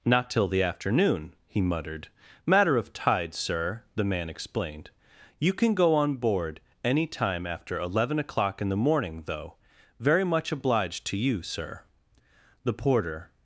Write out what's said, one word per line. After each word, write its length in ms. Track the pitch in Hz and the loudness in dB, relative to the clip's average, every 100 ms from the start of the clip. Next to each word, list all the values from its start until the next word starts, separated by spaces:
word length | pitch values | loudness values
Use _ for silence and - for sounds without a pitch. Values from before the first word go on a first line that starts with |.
"Not 280 | 123 123 123 | 4 2 2
till 160 | 117 95 | 0 2
the 160 | 95 | 2
afternoon," 720 | 92 - 95 127 196 92 78 - | 0 0 0 2 4 0 -4 -14
he 160 | _ 107 | _ 0
muttered. 460 | 92 82 76 78 - _ - - - | 0 0 -4 -10 -12 _ -20 -8 2
"Matter 280 | 190 185 | 4 4
of 160 | 127 - | 2 0
tide, 440 | - - 101 82 | -2 2 2 -2
sir," 480 | - - 85 85 113 _ | -6 -4 -2 -2 -6 _
the 100 | - | -2
man 280 | 101 90 82 | 0 0 -4
explained. 580 | - - 117 82 76 - _ _ - - _ | -10 -6 -4 -6 -8 -16 _ _ -20 -20 _
"You 160 | 165 | -2
can 220 | 190 233 | 2 2
go 180 | 190 175 | 4 4
on 220 | 151 147 | 4 2
board 440 | 131 117 98 82 78 _ _ | 0 0 0 -2 -8 _ _
any 220 | 120 143 | 0 0
time 400 | 160 - 107 87 | 0 -2 -2 -2
after 320 | 87 85 - 87 | -4 -8 -6 -4
eleven 400 | 87 101 123 151 | 0 0 0 -2
o'clock 460 | 143 - 101 - | -2 0 -2 0
in 60 | 101 | 0
the 140 | 98 | 2
morning, 380 | 127 156 92 80 80 | 2 2 -2 -8 -8
though. 300 | 78 80 - _ _ _ _ | -8 -10 -16 _ _ _ _
Very 240 | 120 175 | 0 2
much 280 | 185 160 - | 2 -2 -2
obliged 540 | 147 127 113 92 - | -4 0 0 0 -6
to 120 | - 101 | -6 -2
you, 260 | 131 104 | 0 -2
sir." 400 | - - 76 71 _ _ _ _ _ _ _ _ | -4 -8 -8 -10 _ _ _ _ _ _ _ _
The 100 | 123 | -6
porter 580 | 110 131 123 85 80 85 _ | -2 2 2 0 -8 -12 _